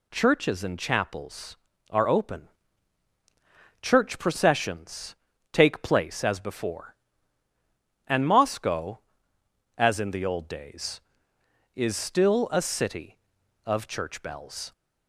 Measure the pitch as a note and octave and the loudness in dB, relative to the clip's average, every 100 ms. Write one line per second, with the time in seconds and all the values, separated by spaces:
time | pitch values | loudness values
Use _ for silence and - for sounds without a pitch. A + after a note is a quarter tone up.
0 | _ - A#3 D4 - F#2 F#2+ F2+ - A#2+ | _ 2 4 4 0 -4 -6 -6 0 0
1 | F#2 D#2+ C#2+ - - - _ _ _ G#2+ | 0 -6 -12 -14 -18 -20 _ _ _ 2
2 | A2 F3+ - E2+ D2+ _ _ _ _ _ | 4 2 0 -12 -12 _ _ _ _ _
3 | _ _ _ _ _ _ - _ - B3+ | _ _ _ _ _ _ -20 _ 4 4
4 | - - F3+ - F3+ D3 - E2+ E2 - | 4 -4 -4 4 4 4 -4 -8 -12 -16
5 | - - _ _ _ - D#3 - - B2+ | -16 -18 _ _ _ 4 4 4 2 2
6 | E2+ - A2+ F#2+ G2+ - G2+ E2 - _ | 2 -2 -2 -2 -6 -6 -6 -6 -16 _
7 | _ _ _ _ _ _ _ _ _ _ | _ _ _ _ _ _ _ _ _ _
8 | - C3 C#3 A3 C4+ - G#2+ E2 E2 A2+ | -2 0 4 4 4 -2 -2 -2 -6 -14
9 | _ _ _ _ _ _ _ - A#2 G#2 | _ _ _ _ _ _ _ 2 2 2
10 | G2+ F#2+ F#2 F2 D#2+ D#2+ C#2+ - - - | -4 -2 -2 -4 -6 -12 -12 -12 -12 -12
11 | _ _ _ _ _ _ _ - A#2 G2+ | _ _ _ _ _ _ _ -2 -2 -2
12 | - F3+ F#3+ A3+ A#3+ F3 - - A2 E2+ | -4 2 4 4 2 -2 -2 -4 -4 -4
13 | D#2 _ _ _ _ _ - G#2+ - - | -14 _ _ _ _ _ -2 -2 -2 -8
14 | E2 - E2 D2 C#2+ - - _ _ _ | -8 -8 -12 -12 -14 -14 -14 _ _ _